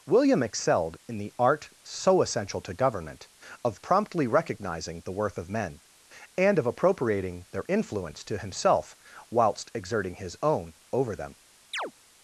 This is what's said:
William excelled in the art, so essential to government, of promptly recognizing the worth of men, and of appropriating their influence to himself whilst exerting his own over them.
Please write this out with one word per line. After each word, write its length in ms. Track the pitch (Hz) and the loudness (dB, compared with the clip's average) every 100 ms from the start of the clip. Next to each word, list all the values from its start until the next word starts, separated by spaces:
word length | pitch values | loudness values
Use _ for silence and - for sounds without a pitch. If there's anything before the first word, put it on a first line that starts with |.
| - | 4
William 340 | 208 285 220 | 4 6 4
excelled 560 | 117 - - 117 82 80 - | 2 -2 2 2 0 -6 -10
in 120 | 110 | -8
the 120 | 104 - | -8 2
art, 320 | 123 151 - _ | 4 2 -4 _
so 400 | - - 196 185 | -16 0 4 4
essential 360 | 123 117 101 95 | 4 0 -4 -6
to 140 | - | -6
government, 560 | 87 131 104 78 67 - _ - - 120 | 0 0 0 -10 -14 -20 _ -20 -6 -4
of 160 | 104 | -4
promptly 460 | - 190 208 175 127 | 2 2 2 -2 2
recognizing 760 | 139 165 110 98 82 85 82 | 2 0 -6 -6 -6 -8 -10
the 80 | 90 | -8
worth 260 | 95 104 - | -4 -2 -4
of 120 | 87 | -6
men, 320 | 110 95 73 _ _ _ - - - | -4 -6 -8 _ _ _ -20 -10 2
and 200 | 190 185 | 4 4
of 80 | 120 | 0
appropriating 800 | - 175 196 120 101 92 87 - | 2 2 4 0 0 -2 -8 -10
their 140 | 98 - | -10 -2
influence 560 | 202 - 104 85 - | -2 -2 -6 -6 -12
to 140 | - 107 | -10 -8
himself 580 | 101 - 196 104 - - - - - | -8 0 4 4 0 -20 -20 -20 -2
whilst 400 | 113 110 - - | 2 2 2 -8
exerting 420 | 117 92 113 95 87 | -10 -4 -2 -2 -8
his 220 | 92 - | -12 -2
own 300 | 151 135 82 - _ | 0 0 -4 -16 _
over 240 | 120 127 87 | -2 -2 -4
them. 180 | 71 71 _ _ _ - - _ _ _ | -10 -14 _ _ _ -10 -10 _ _ _